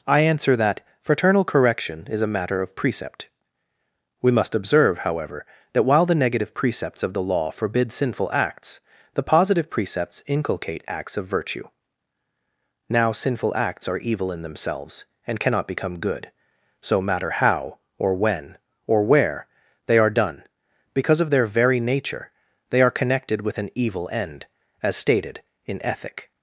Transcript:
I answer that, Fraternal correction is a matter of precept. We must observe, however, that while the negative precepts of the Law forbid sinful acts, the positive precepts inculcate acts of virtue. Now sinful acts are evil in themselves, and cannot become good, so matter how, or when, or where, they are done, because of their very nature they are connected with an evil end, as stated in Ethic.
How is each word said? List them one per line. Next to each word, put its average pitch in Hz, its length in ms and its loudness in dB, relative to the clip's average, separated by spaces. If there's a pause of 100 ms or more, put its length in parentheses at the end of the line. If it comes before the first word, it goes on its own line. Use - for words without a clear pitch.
I 147 140 4
answer 156 340 4
that, 107 260 0 (200)
Fraternal 185 420 4
correction 113 680 0
is 110 100 -2
a 110 60 2
matter 95 340 -2
of 95 140 -8
precept. - 520 -4 (920)
We 123 100 6
must 113 220 2
observe, 104 460 2
however, 78 460 -6 (280)
that 120 100 4
while 143 220 4
the 175 100 2
negative 120 380 0
precepts - 480 -2
of 95 120 -2
the 98 100 -2
Law 87 260 0
forbid 113 420 -2
sinful 110 400 -2
acts, - 480 -4 (360)
the 135 80 -2
positive 175 480 2
precepts - 560 -4
inculcate 113 600 -4
acts - 300 -8
of 98 80 -6
virtue. 95 380 -4 (1200)
Now 117 240 2
sinful 113 440 -2
acts 107 320 -4
are 92 100 -2
evil 95 340 -4
in 85 120 -8
themselves, 78 640 -8 (200)
and 113 140 -6
cannot 113 280 0
become 90 320 -8
good, 82 300 -4 (520)
so 101 200 0
matter 92 300 -2
how, 80 460 0 (200)
or 98 160 0
when, 92 440 -2 (280)
or 107 200 2
where, 107 420 2 (400)
they 117 120 6
are 107 120 6
done, 95 320 -2 (500)
because 151 280 2
of 160 100 0
their 131 160 4
very 120 320 2
nature 123 520 -4 (400)
they 127 100 4
are 127 100 6
connected 127 500 -2
with 104 160 -4
an 104 160 -6
evil 95 380 -4
end, 85 360 -8 (360)
as 101 140 0
stated 98 440 0 (240)
in 98 160 -8
Ethic. - 480 -8 (140)